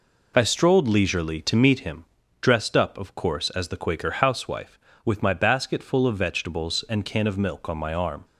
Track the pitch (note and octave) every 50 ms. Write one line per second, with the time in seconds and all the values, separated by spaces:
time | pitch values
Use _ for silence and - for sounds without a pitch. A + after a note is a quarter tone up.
0 | _ _ _ _ _ _ _ B2+ A2+ - - - E3+ F3 F#3 G3 D#3 A2+ G#2 G#2
1 | G2 F2+ - F2 E2 D#2+ D#2+ D#2+ - - - A2+ B2+ C#3 C3 B2+ - E2 D2 D#2
2 | - _ _ _ _ _ _ _ - B2+ B2 A2+ - - - C#3+ G#2+ - - -
3 | G2 - _ - - F2+ D2+ D2+ - - - F#2 F2 - F2+ - - F#2+ E2+ D#2+
4 | - E2 - - C3+ C3+ B2 - - - C#2 G#1+ - - _ _ _ _ _ _
5 | _ A#2 G#2 - - G2 F#2 F2 G#2 G#2+ B2+ C3 - - D#3+ - - - - C3
6 | B2+ B2+ A2 F#2 F#2+ E2+ - - - F2+ D#2+ E2 D#2+ E2+ - - - - A#2 G#2+
7 | G2 - - A2+ G#2+ G#2+ F#2+ F#2+ G2 F#2 C#2+ - - - E2 D#2 D2+ D#2 D#2+ F2
8 | F2+ E2 D2 - - _ _